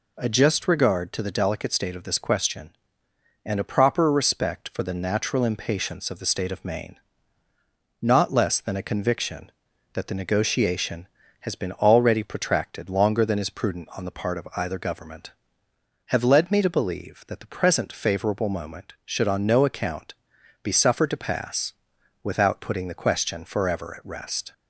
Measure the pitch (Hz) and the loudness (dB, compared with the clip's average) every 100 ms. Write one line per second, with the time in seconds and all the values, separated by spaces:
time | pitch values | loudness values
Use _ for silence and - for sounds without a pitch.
0 | _ - 113 113 143 - - 156 123 92 | _ -6 -2 4 4 4 0 4 4 4
1 | 90 - 101 98 98 107 123 - 95 90 | -2 -6 -4 0 0 0 -4 -4 -4 -6
2 | 87 - - 104 - - 78 _ _ _ | -6 -6 -2 -2 -2 -6 -14 _ _ _
3 | _ _ _ _ - 101 98 - 135 - | _ _ _ _ -4 -4 0 4 4 4
4 | 160 143 - - 90 85 - - 92 90 | 4 4 0 0 -4 -4 -10 -6 -4 -2
5 | 92 104 - 131 120 107 - 98 - 85 | -2 -2 0 0 0 0 -2 -4 -4 -6
6 | - 87 110 - 92 92 90 80 50 - | -8 -6 -4 -2 -4 -4 -6 -8 -10 -18
7 | _ _ _ _ _ _ _ _ _ _ | _ _ _ _ _ _ _ _ _ _
8 | 117 131 170 127 113 - - 98 - 110 | 4 4 4 2 2 -2 -4 -6 -2 0
9 | 104 117 - 85 - _ _ _ _ - | 0 0 -4 -8 -16 _ _ _ _ -8
10 | - 95 92 107 107 - 101 90 - 85 | -4 -6 0 2 2 0 0 0 -6 -8
11 | 90 _ _ _ - 101 92 - 104 120 | -14 _ _ _ -10 -6 -8 2 6 6
12 | 120 110 104 - - 85 - - 80 95 | 6 2 -2 -8 -2 -2 -2 -12 -4 2
13 | 104 107 110 104 98 - 104 87 82 - | 2 4 0 0 -2 -4 -4 -4 -10 -10
14 | 92 - 92 87 85 - 90 92 90 82 | -10 -6 -6 -6 -6 -6 -4 -4 -6 -6
15 | 80 80 - _ _ _ _ _ _ _ | -10 -16 -18 _ _ _ _ _ _ _
16 | _ 123 123 139 170 208 185 156 101 87 | _ 2 6 4 6 0 2 0 -2 -4
17 | 85 87 - - - - - 151 101 - | -10 -18 -14 -14 -12 0 2 2 -4 -2
18 | 110 98 110 98 107 95 78 82 - - | 0 2 0 -2 -2 -2 -6 -12 -16 -20
19 | - - 104 98 104 120 139 - 101 78 | -10 -2 0 2 4 4 4 0 -6 -6
20 | - - _ _ _ _ 110 - 127 - | -12 -20 _ _ _ _ -2 2 2 4
21 | 151 - - 87 - - - _ _ _ | 0 0 -4 -6 -6 -8 -8 _ _ _
22 | _ _ 104 95 101 - - 90 90 85 | _ _ -4 4 4 4 -4 -4 -4 -2
23 | - - - 82 85 110 92 82 80 - | -2 0 -4 -6 -6 -2 0 -2 -6 -12
24 | - 85 - - - _ | -12 -12 -8 -10 -10 _